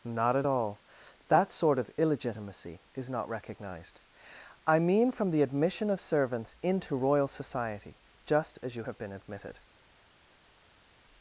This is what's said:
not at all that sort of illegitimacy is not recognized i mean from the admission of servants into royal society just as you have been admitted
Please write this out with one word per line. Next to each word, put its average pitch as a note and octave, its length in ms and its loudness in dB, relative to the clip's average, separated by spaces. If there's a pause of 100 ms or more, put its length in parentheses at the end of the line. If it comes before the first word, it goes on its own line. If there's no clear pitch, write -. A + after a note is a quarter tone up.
not A#2 320 2
at C#3 120 2
all A#2+ 360 0 (460)
that F3 240 6
sort D3 260 4
of A#2+ 200 -2
illegitimacy G#2+ 840 -2 (140)
is B2+ 140 -8
not A2+ 180 -4
recognized G2 760 -10 (600)
i D#3+ 140 4
mean G3+ 320 4
from G3 200 -2
the D#3 120 4
admission D3+ 480 0
of F#3+ 80 0
servants B2 640 0
into F3+ 320 0
royal C#3 320 2
society A2+ 720 -6 (260)
just D3+ 380 0
as A#2+ 140 -6
you A2+ 80 -6
have A2 160 -8
been G2+ 120 -8
admitted - 480 -12 (1600)